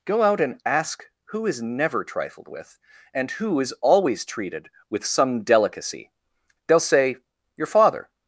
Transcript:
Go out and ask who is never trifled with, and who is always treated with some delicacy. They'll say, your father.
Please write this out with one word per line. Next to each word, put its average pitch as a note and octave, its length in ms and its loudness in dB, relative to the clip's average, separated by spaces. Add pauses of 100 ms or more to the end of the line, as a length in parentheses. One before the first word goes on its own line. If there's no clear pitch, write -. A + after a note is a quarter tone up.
Go A3 180 2
out G#3 180 4
and C3 240 -2
ask D3+ 400 -2 (200)
who A3 200 -8
is C#3 160 -2
never A#2+ 420 -2
trifled - 440 -8
with, C#2+ 300 -14 (360)
and C3 180 -4
who G3+ 280 -2
is B2+ 220 -4
always D3+ 440 4
treated E2 440 -10 (200)
with G#2 160 -6
some B2+ 380 0
delicacy. G2 680 0 (560)
They'll D#3+ 120 4
say, C3+ 380 2 (400)
your D#3 100 -6
father. - 420 2 (180)